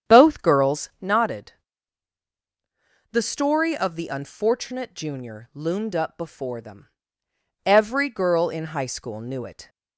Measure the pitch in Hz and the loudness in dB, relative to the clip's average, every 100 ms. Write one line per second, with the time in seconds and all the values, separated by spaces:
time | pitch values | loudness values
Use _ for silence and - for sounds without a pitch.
0 | _ 233 311 - 175 139 135 151 - _ | _ 8 8 4 2 4 2 0 -8 _
1 | 190 214 214 107 120 _ _ _ _ _ | -2 0 0 -4 -12 _ _ _ _ _
2 | _ _ _ _ _ _ _ _ _ _ | _ _ _ _ _ _ _ _ _ _
3 | _ 233 226 - 285 302 320 320 185 165 | _ -4 -4 -2 0 2 0 -2 -4 -6
4 | 170 139 143 - 214 240 - 254 247 - | -8 -8 -10 -4 -2 -2 -4 -10 -10 -10
5 | 156 135 123 107 113 143 156 190 220 175 | -8 -8 -10 -14 -16 -8 -4 -4 -4 -4
6 | 160 - 165 - 131 120 113 101 - _ | -6 -8 -12 -8 -8 -8 -12 -20 -20 _
7 | _ _ _ _ _ _ - 208 214 262 | _ _ _ _ _ _ 4 4 4 -4
8 | 285 220 180 170 170 151 156 156 131 - | -4 -2 0 2 0 -4 -8 -6 -6 -8
9 | 127 107 117 131 101 - - _ _ | -10 -10 -8 -8 -10 -14 -20 _ _